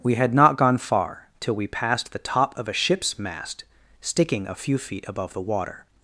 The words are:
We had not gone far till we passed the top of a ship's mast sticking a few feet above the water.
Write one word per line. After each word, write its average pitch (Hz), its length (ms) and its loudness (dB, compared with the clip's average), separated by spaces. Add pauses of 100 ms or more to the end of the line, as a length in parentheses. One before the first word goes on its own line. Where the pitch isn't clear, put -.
We 123 120 4
had 120 180 2
not 143 240 6
gone 127 200 4
far - 500 0 (120)
till - 140 -2
we 104 140 -2
passed - 460 -2
the - 60 -12
top - 400 0
of 110 100 -6
a 101 60 -6
ship's - 440 -2
mast 87 460 -10 (380)
sticking 113 460 0
a 95 80 -6
few 135 220 -2
feet - 300 -8
above 95 260 -6
the 95 80 -6
water. 95 440 -4 (180)